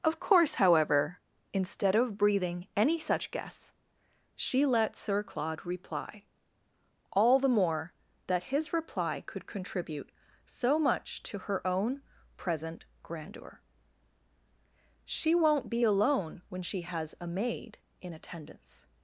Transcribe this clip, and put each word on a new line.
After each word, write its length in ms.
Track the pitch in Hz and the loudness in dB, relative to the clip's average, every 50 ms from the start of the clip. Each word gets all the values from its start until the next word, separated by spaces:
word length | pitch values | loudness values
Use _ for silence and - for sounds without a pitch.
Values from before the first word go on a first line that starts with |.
| - | 2
Of 160 | 320 320 - | 0 0 0
course, 360 | - - 403 349 330 - - | 2 6 6 6 6 4 2
however, 640 | - 208 180 170 156 156 147 151 143 147 156 175 - _ _ _ _ _ _ - | 4 6 6 6 6 6 4 4 2 2 0 -6 -12 _ _ _ _ _ _ -2
instead 420 | 196 185 - - - 208 190 190 | -2 0 0 0 2 2 2 4
of 220 | 220 254 240 196 | 2 2 0 0
breathing 520 | 214 208 208 202 196 180 175 175 175 180 _ _ | 2 2 2 2 2 0 -2 -4 -6 -10 _ _
any 220 | 196 220 294 330 311 | 2 2 2 2 0
such 320 | - - 185 160 - - | 0 0 0 -2 -2 -6
guess 420 | - - - - - - - - _ _ _ _ _ _ _ _ _ _ _ _ _ | -8 -8 -8 -8 -8 -10 -10 -14 _ _ _ _ _ _ _ _ _ _ _ _ _
she 300 | - - - - 254 285 | -6 -4 0 2 2 4
let 300 | 277 247 226 220 - - | 4 4 2 2 0 -2
Sir 280 | - - - 196 202 208 | -6 -2 0 0 -2 -2
Claude 420 | - - 165 147 160 160 151 - | -4 -6 -4 -4 -4 -4 -6 -4
reply; 640 | 175 180 175 - - 160 147 131 - - 202 _ _ _ _ _ _ _ _ _ _ _ _ _ _ _ _ _ _ | -6 -6 -6 -6 -6 -6 -6 -6 -8 -14 -16 _ _ _ _ _ _ _ _ _ _ _ _ _ _ _ _ _ _
all 280 | - 196 214 240 262 269 | 0 4 6 6 6 6
the 100 | 262 262 | 4 4
more 460 | 247 214 185 165 160 151 156 180 _ _ _ _ _ _ _ | 4 4 4 2 2 -2 -4 -8 _ _ _ _ _ _ _
that 160 | - 180 175 - | -2 -2 -2 0
his 280 | - 269 302 311 - | 0 -2 -2 0 0
reply 500 | - 330 320 - - 190 170 165 143 151 | -2 -2 -2 -2 -4 -2 -2 0 -2 -4
could 260 | - - - 190 - | -6 -8 -10 -10 -10
contribute 640 | - - 202 185 - - 190 170 - 151 147 - _ _ _ _ _ _ _ _ | -6 -8 -8 -8 -4 -4 -4 -4 -4 -6 -8 -8 _ _ _ _ _ _ _ _
so 320 | - - - - 247 294 | -14 -6 -2 2 2 2
much 460 | 320 311 262 185 - - - - - - | 4 4 2 2 0 -2 -10 -12 -8 -8
to 160 | - - 190 | -8 -8 -8
her 260 | - - 202 - - | -4 -2 -4 0 0
own 380 | 185 180 185 208 240 269 285 _ _ _ - _ _ _ | 0 0 2 0 -2 -4 -6 _ _ _ -20 _ _ _
present 500 | - - 185 165 147 156 165 165 - - _ _ _ | -6 -4 -2 -2 -2 -4 -6 -8 -10 -16 _ _ _
grandeur. 640 | - - 170 156 151 - - - - - - - _ _ _ _ _ _ _ _ _ _ _ _ _ _ _ _ _ _ _ _ _ _ _ _ _ _ _ _ _ | -10 -10 -8 -8 -8 -10 -12 -12 -14 -14 -16 -18 _ _ _ _ _ _ _ _ _ _ _ _ _ _ _ _ _ _ _ _ _ _ _ _ _ _ _ _ _
"She 300 | - - - - 311 330 | -8 -8 -2 0 2 2
won't 360 | 349 320 311 302 277 - 202 | 4 4 4 2 2 -2 -2
be 160 | 226 233 240 | -2 2 2
alone 580 | 220 202 196 208 269 294 220 170 156 156 175 - _ | 2 4 4 4 2 2 0 -2 -4 -8 -12 -12 _
when 120 | 185 185 | -8 -6
she 200 | 180 - - 185 | -6 -4 -4 -4
has 340 | 165 - 175 165 160 156 - _ | -6 -4 -6 -6 -6 -6 -8 _
a 60 | 175 | -6
maid 520 | 170 170 185 226 247 180 - - - - _ _ _ _ _ | -4 -4 -2 -2 -2 -4 -6 -8 -12 -16 _ _ _ _ _
in 120 | - 180 165 | -12 -12 -12
attendance." 720 | 160 - - - 165 151 127 117 - _ - - - - _ _ _ | -12 -12 -12 -10 -10 -10 -12 -16 -16 _ -12 -12 -12 -12 _ _ _